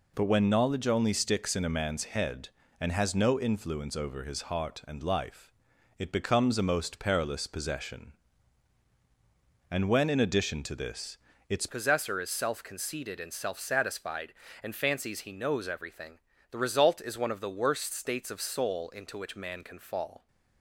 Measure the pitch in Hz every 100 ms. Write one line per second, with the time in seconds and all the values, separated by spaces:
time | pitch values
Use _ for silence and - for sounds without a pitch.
0 | _ - 101 104 101 104 127 139 123 113
1 | 113 101 - 104 - 98 87 80 78 78
2 | - 113 80 64 64 _ _ _ 87 90
3 | 101 95 110 131 117 104 82 76 73 78
4 | 73 67 67 69 - 85 78 - - 73
5 | 78 90 64 - - _ _ _ _ _
6 | 95 101 - 120 123 110 92 87 - -
7 | 101 92 76 71 - 80 73 69 - -
8 | - - _ _ _ _ _ _ _ _
9 | _ _ _ _ _ _ _ 90 95 123
10 | 151 143 107 98 - 76 71 67 64 -
11 | - - _ _ _ 98 - 123 113 151
12 | - 98 90 - 117 113 - 95 - 156
13 | 117 87 82 - 104 95 - 131 113 -
14 | - 80 80 - - - 110 110 139 139
15 | 117 101 107 95 131 139 92 85 85 -
16 | 80 82 _ _ _ 117 123 113 151 170
17 | 117 113 117 101 101 95 127 147 - -
18 | - 123 - 107 - - 120 90 85 101
19 | 98 104 95 98 92 90 85 90 - 95
20 | 80 - _ _ _ _